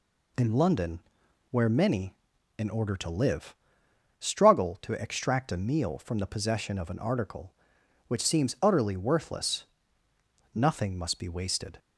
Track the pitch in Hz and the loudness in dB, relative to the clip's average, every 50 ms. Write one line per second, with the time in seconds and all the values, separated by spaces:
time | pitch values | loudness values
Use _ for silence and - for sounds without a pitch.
0 | _ _ _ _ _ _ _ - 123 113 107 127 160 190 175 95 87 82 82 82 | _ _ _ _ _ _ _ 0 2 2 4 4 4 4 4 2 0 -4 -6 -10
1 | _ _ _ _ _ _ _ _ _ _ - 123 117 113 110 127 185 214 143 95 | _ _ _ _ _ _ _ _ _ _ 2 2 4 4 4 4 4 2 2 0
2 | 95 92 _ _ _ _ _ _ _ _ _ - 107 101 110 113 110 101 98 92 | -2 -6 _ _ _ _ _ _ _ _ _ -6 -4 -2 -2 -2 -2 -2 -2 -4
3 | - 85 82 90 127 127 76 69 - - - _ _ _ _ _ _ _ _ _ | -4 -6 -2 0 0 0 0 -2 -6 -14 -20 _ _ _ _ _ _ _ _ _
4 | _ _ _ _ - - - - 196 214 208 120 92 85 87 - - - 113 - | _ _ _ _ -8 -8 0 6 8 8 8 6 2 -2 -4 -8 -8 -8 -6 -6
5 | 110 - - - - - 127 131 131 - 90 87 95 113 147 160 123 85 69 - | -6 -6 -6 -4 0 0 0 0 0 -4 -4 -4 -2 0 0 0 0 -2 -4 -8
6 | - - 120 107 95 - - 110 101 110 113 104 - - 101 98 85 - 87 - | -6 -4 -2 -2 -2 -4 -4 -4 0 0 0 -2 -2 -4 -4 -4 -4 -6 -8 -6
7 | - 113 131 123 104 - - - - 92 _ _ _ _ _ _ _ _ _ _ | -4 -2 -2 -2 -2 -4 -8 -14 -14 -14 _ _ _ _ _ _ _ _ _ _
8 | _ _ 123 110 - - - 156 139 123 - _ - 208 208 151 113 101 95 92 | _ _ -2 0 0 2 2 2 2 2 0 _ 2 4 4 4 2 2 -2 -2
9 | 92 117 160 160 - - - - - - - - - _ _ _ _ _ _ _ | 0 0 0 0 0 -4 -8 -6 -4 -4 -4 -6 -8 _ _ _ _ _ _ _
10 | _ _ _ _ _ _ _ _ _ _ _ 107 127 156 - - - 98 92 90 | _ _ _ _ _ _ _ _ _ _ _ 2 2 2 2 0 -4 -4 -4 -6
11 | 85 - - _ - 90 85 90 92 92 - - - 82 82 - _ _ _ | -4 -6 -6 _ -6 -8 -6 -6 -4 -4 -4 -4 -6 -10 -14 -18 _ _ _